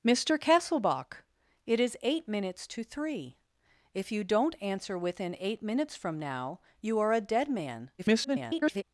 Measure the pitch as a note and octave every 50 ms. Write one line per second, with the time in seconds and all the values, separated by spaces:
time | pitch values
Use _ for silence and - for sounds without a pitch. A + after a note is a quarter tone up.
0 | - A3+ B3 - - - D#4 D4+ - - D#4+ F4 - - E4+ C#4+ G3 F3 C#3 C3
1 | C3 _ - - _ _ _ _ _ _ _ _ _ - A3+ A3+ B3 A#3+ - -
2 | - A#3 D4+ E4 - - G#3+ G#3 G3+ F#3 F3+ - - - - A#3 A3+ _ - D4
3 | D4+ D#4 D4 G3 C3+ B2 B2+ _ _ _ _ _ _ _ _ _ _ _ _ F#3+
4 | F#3+ - A3 G#3 G#3 F#3 G#3+ G#3+ C4 E4 - - G3+ G3 G3 F#3+ - - G3 F3
5 | F3 F3 F3 - F#3+ F3 F3 - F#3 G3 A3+ - - G#3+ A3+ C4+ D4+ D4+ - -
6 | - F3 D#3+ D#3 D#3 C#3+ C3 B2+ B2+ C3 E3+ - _ _ _ _ - G#3+ A3+ G#3+
7 | G#3+ G#3+ A3+ A3+ G3+ - A3 A#3 C#4+ C#4+ C4+ G3+ D#3 C3+ A#2 A2+ A#2+ C3 _ -
8 | F3+ G#3+ A3 A3 - C4 C#4 B3 B2 A2+ E4 D#4+ D4+ D#4 - G4 F#4+ _